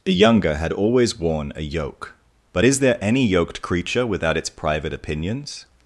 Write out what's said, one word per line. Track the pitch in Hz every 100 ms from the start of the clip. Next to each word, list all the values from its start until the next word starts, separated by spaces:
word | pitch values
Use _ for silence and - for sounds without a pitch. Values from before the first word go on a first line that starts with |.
The | -
younger | 92 107 113 85
had | 76 82
always | 82 104 123 117 -
worn | 82 78 73 73
a |
yoke; | 78 80 71 - - - _ _ _
but | 90
is | 117 135
there | 135 -
any | 98 131
yoked | 120 90 82 -
creature | - 90 85 120
without | 123 90 82 80
its | -
private | - 80 78 73
opinions? | 73 - 76 87 127 143 - - _